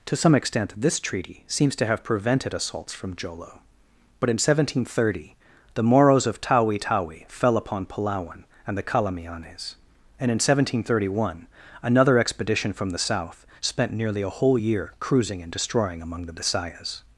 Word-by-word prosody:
To - - -1
some - - +6
extent - - -1
this - - +1
treaty - - -7
seems 145 -3 +2
to 130 - +1
have 110 -2 -1
prevented 120 +4 0
assaults - - -5
from 95 -1 -10
Jolo, 85 -1 -11 0.6
but - - +1
in 115 - +1
seventeen 150 -2 +2
thirty 110 -5 -2 0.4
the 115 - -1
Moros 135 +1 +7
of 115 - -4
Tawi 110 -3 +3
Tawi 85 -5 -3
fell 125 -2 +2
upon 105 -3 -4
Palawan 100 -6 -6 0.2
and - - -4
the - - -4
Calamianes, 85 -4 -4 0.4
and 125 - 0
in 115 -2 0
seventeen 135 -4 +3
thirty 110 -1 0
one 85 -3 -9 0.3
another 125 +1 +6
expedition 110 -2 -1
from 95 +1 -5
the 85 - -6
south - - -3 0.2
spent - - -1
nearly 110 -2 -3
a 95 - -3
whole 130 +6 +3
year 110 -4 -1
cruising 105 -9 0
and 85 - -13
destroying 95 -4 -2
among 85 +1 -10
the 85 - -13
Bisayas. 85 - -4
110 Hz, 170 wpm, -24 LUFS, 90-120 Hz, 0.6 s, Moros